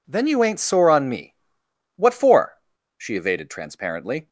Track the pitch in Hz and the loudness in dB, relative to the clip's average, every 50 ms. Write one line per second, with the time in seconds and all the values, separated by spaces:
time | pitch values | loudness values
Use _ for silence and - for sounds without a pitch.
0 | _ - 135 208 262 311 302 247 233 220 214 - - - 196 185 175 165 156 147 | _ -8 -6 -4 -2 -2 0 0 0 -2 -2 -6 -6 -2 2 4 4 4 4 4
1 | 139 131 120 85 71 _ _ _ _ _ _ _ _ _ _ _ _ _ _ - | 2 -2 -6 -8 -10 _ _ _ _ _ _ _ _ _ _ _ _ _ _ 0
2 | 185 240 240 - - 269 220 120 - - _ _ _ _ _ _ _ _ _ _ | 0 0 0 2 4 6 6 4 4 0 _ _ _ _ _ _ _ _ _ _
3 | - - 110 92 82 95 92 78 78 69 - - 80 80 - _ 101 90 82 85 | -10 -8 -8 -4 -2 -4 -4 -4 -6 _ -14 -14 -14 -14 -14 _ -10 -8 -8 -8
4 | 80 101 131 160 156 _ | -8 -8 -10 -10 _ _